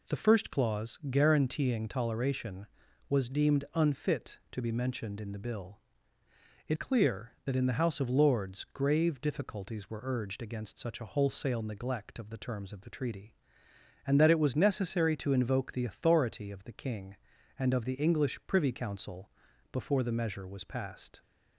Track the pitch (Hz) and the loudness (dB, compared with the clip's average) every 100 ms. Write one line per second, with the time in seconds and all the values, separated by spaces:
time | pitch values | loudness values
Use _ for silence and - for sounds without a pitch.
0 | _ 139 - 226 - - 117 107 117 - | _ 2 6 4 4 0 0 0 -4 -8
1 | 143 131 151 151 131 - 131 113 110 131 | 0 4 6 6 2 2 0 0 -2 -2
2 | 117 110 131 135 113 92 98 _ _ _ | -2 0 0 -2 -6 -8 -12 _ _ _
3 | _ 139 123 135 151 147 131 170 151 139 | _ 0 2 2 4 2 0 2 2 2
4 | - 147 - - _ - 117 113 127 - | 0 -2 -2 -18 _ -4 -2 0 0 -2
5 | 110 101 101 101 117 110 92 104 _ _ | -6 -6 -6 -6 -4 -4 -6 -14 _ _
6 | _ _ _ _ _ _ - 160 - 254 | _ _ _ _ _ _ -4 -4 0 4
7 | 151 98 117 _ - 131 127 120 165 - | 4 2 -10 _ -2 0 2 2 0 0
8 | 123 127 151 120 95 92 - - 139 156 | 0 4 4 4 -2 -8 -12 -2 2 2
9 | 170 143 151 - 131 107 95 110 92 107 | 2 0 -4 -4 -8 -8 -6 -8 -8 -8
10 | 123 127 101 - 110 110 107 - 120 - | -4 -4 -4 -8 -8 -6 -8 -8 -8 -8
11 | 110 143 139 - 139 117 110 104 123 120 | -4 0 2 0 -2 -2 -4 -6 -4 -4
12 | - - 107 110 - 104 98 101 - - | -6 -12 -10 -10 -6 -6 -8 -10 -12 -6
13 | 123 98 104 _ _ _ _ - - _ | -6 -6 -12 _ _ _ _ -20 -20 _
14 | - 139 156 165 147 127 202 - 185 180 | 2 6 8 6 4 4 2 2 -2 0
15 | 160 156 143 131 123 131 - 131 123 - | 2 0 2 2 4 0 0 -4 -6 0
16 | 165 170 120 - 101 98 - - 135 110 | 2 4 2 -4 -10 -10 -12 -8 -6 -6
17 | 95 98 _ _ _ - 127 127 113 131 | -8 -16 _ _ _ -2 0 0 -2 0
18 | 156 160 143 - - 185 147 123 113 101 | 2 2 0 -2 0 2 2 -2 -6 -6
19 | - 92 98 _ _ _ _ 127 - 139 | -8 -10 -14 _ _ _ _ -8 0 0
20 | 120 117 117 101 92 98 - 127 98 - | 2 -2 -2 -6 -10 -12 -8 -8 -8 -12
21 | - - _ _ _ | -18 -20 _ _ _